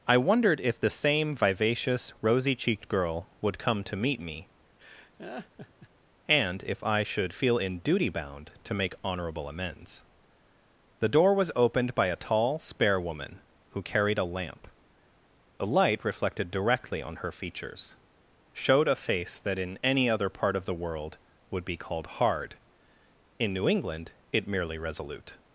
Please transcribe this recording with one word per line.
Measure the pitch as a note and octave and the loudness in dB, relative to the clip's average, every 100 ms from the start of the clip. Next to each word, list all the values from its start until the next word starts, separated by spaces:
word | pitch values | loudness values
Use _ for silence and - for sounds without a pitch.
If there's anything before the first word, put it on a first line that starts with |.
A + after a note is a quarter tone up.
| - | 6
I | B2+ | 4
wondered | C#3 A#3 A3+ D#3 | 6 4 4 2
if | A#2+ - | 0 2
the | G#2+ | 2
same | - D3 D3+ D3+ | 4 4 2 0
vivacious, | C#3 G2+ F#2+ A2 A#2 - B2 - - | 2 2 4 2 2 0 -2 -2 0
rosy | A2 B2 C3 | 2 4 2
cheeked | B2+ - A2 - | 0 0 -2 0
girl | G2 F2 E2 - _ | 0 0 -2 -8 _
would | G#2 - | -2 0
come | - G#2+ | 0 0
to | F#2+ | -2
meet | G2 B2+ A#2 | -2 -2 -2
me, | E2 D#2 - _ _ _ - - - _ G#3 B3+ - - - _ - _ _ _ - | -6 -10 -14 _ _ _ -20 -20 -20 _ -12 -12 -14 -20 -20 _ -20 _ _ _ 2
and | D3+ G2 F#2 - | 2 2 -2 -6
if | G2 | -4
I | A2 G#2+ | 0 0
should | G#2 - F#2 | 0 -2 -4
feel | - B2+ A#2+ | 0 0 2
in | F#2+ F2+ | 0 -2
duty | C#3 F#3+ B2+ | 0 0 0
bound | E2 D2 C#2+ D2 - | -4 -8 -12 -16 -18
to | - | -6
make | G#2 F#2+ - | -2 -2 -2
honorable | G2 F2+ E2+ D#2+ C#2+ | -6 -4 -4 -6 -8
amends. | D#2 F2+ - D#2+ - - _ _ _ _ _ _ _ _ _ | -6 -8 -8 -12 -14 -14 _ _ _ _ _ _ _ _ _
The | A2 | 2
door | D3 F#3 | 6 6
was | G3 F3 | 4 2
opened | B2 A#2+ C3 B2 | 4 4 4 0
by | - F#2+ | 0 0
a | E2+ | -2
tall, | - A2 A#2+ D#3 | 0 2 2 -2
spare | - - G#2+ F#2+ | -6 2 2 2
woman, | E2+ D2+ C#2 - _ _ _ | 0 -6 -10 -14 _ _ _
who | G2+ | -8
carried | - G#2+ G#2 G#2 | -2 2 2 2
a | |
lamp. | F2+ F#2 E2+ - - _ _ _ _ _ _ _ _ _ | -2 -4 -6 -10 -20 _ _ _ _ _ _ _ _ _
The | G2 | 0
light | D#3+ E3 G#2+ | 4 4 2
reflected | G#2+ - G2 - F2 | -2 0 -2 -2 -4
directly | F#2+ G#2 B2+ - F2 | 0 2 0 -2 -6
on | C2 E2 | -6 -8
her | F2 | -8
features, | - F2+ - - - - - _ _ _ _ _ | -8 -10 -8 -12 -12 -14 -16 _ _ _ _ _
showed | - - C3+ D3+ | -4 4 6 6
a | C3 | 0
face | - F#2+ F2 - | 0 -2 -2 -6
that | G#2 F#2+ | -4 -2
in | F2+ F#2+ | -4 -2
any | C3 C3+ B2 | 0 2 2
other | A2 G2 | 2 -2
part | - G2+ F#2+ | 0 0 0
of | |
the | F2 | -2
world | F2 E2+ D#2+ D#2 - _ _ _ | -4 -4 -4 -8 -12 _ _ _
would | F#2 | -6
be | F2 E2+ | -4 -8
called | - E2 D#2+ | -6 -6 -6
hard; | - A#2 D#2+ - - _ _ _ _ _ _ _ _ | 2 2 2 -6 -14 _ _ _ _ _ _ _ _
in | A2 | -2
New | F#2+ A#2 | 0 0
England | G#3 G2 D#2+ E2 - _ | 0 -2 -8 -10 -18 _
it | A2+ G2 | -4 -2
merely | G2 E2+ D#2+ | -2 -2 -4
resolute. | D#2+ D#2 D2 C#2+ - - _ | -6 -6 -8 -10 -12 -20 _